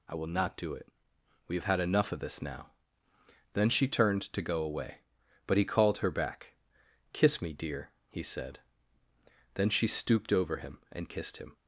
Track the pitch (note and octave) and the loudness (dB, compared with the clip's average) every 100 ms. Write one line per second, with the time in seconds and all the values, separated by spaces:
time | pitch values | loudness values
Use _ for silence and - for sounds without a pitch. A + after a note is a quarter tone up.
0 | - E2 D#2+ F2 F2+ - E2+ C#2 - _ | -8 -6 -2 -2 -2 -4 -8 -8 -12 _
1 | _ _ _ _ - F2 G2 F2+ F2+ G2 | _ _ _ _ -6 -4 2 2 4 2
2 | - D2+ - - C#2+ B1+ - _ _ _ | 2 -4 -6 -6 -6 -8 -14 _ _ _
3 | _ _ - _ _ G2+ A2 - C3+ - | _ _ -20 _ _ 0 2 2 2 4
4 | G#2+ G2 - - E2+ E2+ D#2 D2+ C2 - | 4 2 -2 -6 -2 -2 -2 -4 -6 -12
5 | _ _ _ _ - G2 G2 - G#2+ - | _ _ _ _ 0 2 4 4 4 4
6 | F#2+ E2 D2 - - _ _ _ _ _ | -2 -2 -6 -6 -20 _ _ _ _ _
7 | _ - D3 - E2+ D2+ D#2 C#2+ D2 _ | _ 2 4 4 -4 -6 -6 -6 -10 _
8 | _ - E2 - C2 C2+ _ _ _ _ | _ -4 -2 -2 -6 -12 _ _ _ _
9 | _ _ _ _ _ - G#2 - A2 - | _ _ _ _ _ 0 0 2 2 2
10 | - A2+ - G2 E2 D#2 D2 C#2+ _ - | 4 2 4 2 2 -4 -6 -14 _ -10
11 | F2 - - - - - | -8 -6 -6 -8 -12 -16